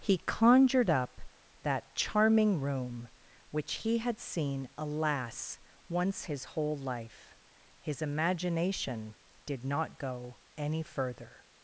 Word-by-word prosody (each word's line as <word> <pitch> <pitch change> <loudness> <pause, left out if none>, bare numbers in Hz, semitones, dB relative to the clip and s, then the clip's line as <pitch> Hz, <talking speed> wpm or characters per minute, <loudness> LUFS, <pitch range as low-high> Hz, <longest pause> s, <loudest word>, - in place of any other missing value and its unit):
He 195 -3 +3
conjured 250 +5 +6
up 125 -2 +1 0.4
that - - -2
charming 215 -3 +4
room 125 -4 -4 0.4
which 150 0 -2
he 230 +1 0
had 235 -1 -2
seen, 140 - -3
alas! 150 -5 -2 0.3
once 180 +3 -1
his 145 -6 -5
whole 150 -1 -2
life. 120 -4 -8 0.5
His 150 0 -5
imagination 165 - -1 0.3
did 135 -3 -5
not 140 +4 -2
go 125 -2 -7 0.2
any 155 +2 -2
further. 130 -6 -6
150 Hz, 115 wpm, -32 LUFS, 130-185 Hz, 0.5 s, conjured